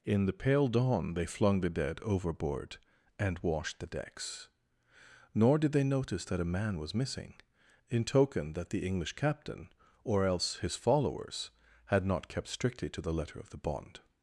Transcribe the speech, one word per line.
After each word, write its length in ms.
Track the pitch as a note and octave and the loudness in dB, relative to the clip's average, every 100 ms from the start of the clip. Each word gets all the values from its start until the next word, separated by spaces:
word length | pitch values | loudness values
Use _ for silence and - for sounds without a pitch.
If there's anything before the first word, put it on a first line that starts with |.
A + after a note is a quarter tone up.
In 220 | - G2+ | 2 2
the 80 | F#2+ | 2
pale 340 | - C3 C#3 C#3 | 0 2 2 4
dawn 460 | A#2 A#2+ A2 D#2 | 2 2 2 0
they 140 | E2+ E2 | -2 -4
flung 340 | - G#2 G2 | 2 4 4
the 80 | F2 | 2
dead 300 | E2+ C#2+ D#2+ | 0 -2 -2
overboard 760 | A2 F#2+ F2 D#2 D2+ C#2 - - _ _ _ - | 0 0 0 -2 -2 -2 -6 -14 _ _ _ -2
and 180 | G2+ E2+ | -2 0
washed 380 | F2+ D#2 D#2 - | 0 0 -4 -8
the 80 | |
decks, 640 | F2+ D#2+ - - - - - _ _ _ _ - - - - | -8 -6 -8 -10 -10 -10 -16 _ _ _ _ -20 -20 -20 -6
nor 240 | G#2+ A2+ D#3 | 4 6 6
did 140 | D3+ | 4
they 100 | C#3+ | 2
notice 420 | C#3 C3+ C3 F#2+ | 2 0 -2 -6
that 140 | - F2+ | -2 -2
a 160 | E2+ | 0
man 240 | F2+ A2 F2 | 0 -2 -4
was 160 | D#2 | -4
missing 400 | G2 C3+ - - - _ _ _ _ _ | -2 -4 -6 -10 -16 _ _ _ _ _
in 160 | A#2 | -2
token 500 | A2+ C3+ C#3 - D2+ | 2 4 4 2 -4
that 180 | D#2+ F2 | -6 -4
the 160 | G2+ F#2 | -4 -2
English 260 | F#2 D#2 | -2 -4
captain, 580 | - D3 D3 - - E2 _ - _ | -2 -2 -2 -8 -12 -14 _ -20 _
or 200 | - G2+ | 0 2
else 340 | F#2+ F2+ - - | 4 2 -2 -4
his 180 | E2+ - | -6 -2
followers, 760 | A#2 C#3+ A2+ - - - - _ _ - - | 2 4 2 -2 -10 -10 -12 _ _ -20 0
had 180 | G2+ | 2
not 240 | F#2 F2 - | 2 -2 -2
kept 180 | - - | -8 -6
strictly 420 | - B2 - D2+ | -2 -2 -2 -6
to 120 | - | -4
the 120 | - | -2
letter 280 | E2 D2+ - | -2 -4 -10
of 80 | - | -14
the 80 | D2+ | -6
bond. 420 | - C2 G1+ - _ _ | -6 -6 -10 -20 _ _